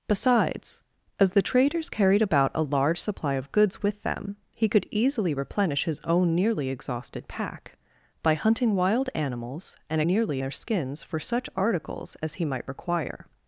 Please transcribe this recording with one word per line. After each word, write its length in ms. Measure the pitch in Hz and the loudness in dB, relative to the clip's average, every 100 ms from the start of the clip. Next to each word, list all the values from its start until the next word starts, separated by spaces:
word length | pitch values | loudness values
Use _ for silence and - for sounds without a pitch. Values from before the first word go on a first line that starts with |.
| - | 0
Besides, 720 | 202 254 247 170 - - - _ _ _ - | 0 4 4 2 -2 -10 -18 _ _ _ 2
as 120 | 190 | 4
the 120 | 202 | 4
traders 460 | 190 247 277 339 311 | 4 4 4 0 -4
carried 340 | - 190 202 | 2 4 4
about 280 | 208 147 135 | 4 4 2
a 80 | - | 0
large 360 | 147 139 143 170 | 0 2 2 0
supply 360 | - - 147 | -2 -4 -2
of 160 | 135 139 | -2 0
goods 320 | 208 208 - | 2 2 2
with 180 | 202 - | -4 -2
them, 360 | - 73 - 202 _ | -6 -4 -8 -12 _
he 120 | _ 214 | _ 2
could 200 | 202 - | 2 0
easily 440 | 208 254 277 185 | 0 0 0 -2
replenish 480 | 135 139 - 190 143 | -2 -2 0 0 0
his 160 | - 147 | -2 -4
own 320 | - 170 180 | 0 2 4
nearly 360 | 165 208 190 131 | 2 2 0 -2
exhausted 580 | 131 - 123 - - - | -4 -4 -6 -6 -10 -10
pack 500 | - 202 - - _ _ _ _ _ | -8 -6 -8 -18 _ _ _ _ _
by 100 | 160 | 0
hunting 420 | 151 214 226 240 | 2 2 2 2
wild 340 | 196 180 233 269 | 2 2 0 -2
animals 640 | - 143 120 117 147 - - _ | -2 -4 -4 -6 -8 -12 -18 _
and 140 | 156 | 0
nearly 360 | 156 196 214 135 | 2 2 0 -2
their 120 | 135 | -4
skins 520 | - - 214 131 143 | -6 -2 -2 0 -6
for 160 | - 160 | -6 -6
such 300 | - 240 - | -2 -4 -4
articles 640 | - 208 185 - - - - | -2 0 0 -4 -8 -8 -6
as 180 | 160 | -8
he 100 | - | -2
might 220 | 156 131 - | -2 -2 -6
require. 600 | 135 - 175 143 - - _ | -8 -4 -2 -2 -8 -14 _